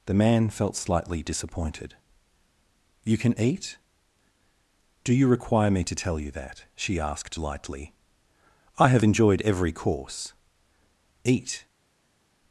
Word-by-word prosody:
The 95 - -2
man 115 +2 +5
felt 100 -1 -3
slightly 85 -1 -2
disappointed. 80 +1 -7 1.1
"You 110 -1 +1
can 120 0 +1
eat?" 130 - -1 1.3
"Do 120 - +2
you 135 +2 +5
require 120 -4 +3
me 95 -3 +1
to 85 - -5
tell 80 -4 -3
you 75 -1 -9
that?" - - -13
she 85 - -2
asked 75 +2 -6
lightly. 75 -2 -9 0.8
"I 140 - +8
have 120 -4 +5
enjoyed 105 -2 +5
every 90 -6 +1
course. - - -5 0.9
Eat 125 0 0
105 Hz, 120 wpm, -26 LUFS, 85-115 Hz, 1.3 s, I